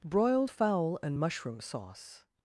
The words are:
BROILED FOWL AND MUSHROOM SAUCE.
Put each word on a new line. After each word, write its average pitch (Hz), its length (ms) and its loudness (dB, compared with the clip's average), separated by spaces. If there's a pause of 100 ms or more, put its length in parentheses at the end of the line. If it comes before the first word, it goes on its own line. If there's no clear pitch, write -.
BROILED 240 460 4
FOWL 185 560 2
AND 143 180 -2
MUSHROOM 135 440 -4
SAUCE. - 640 -12 (180)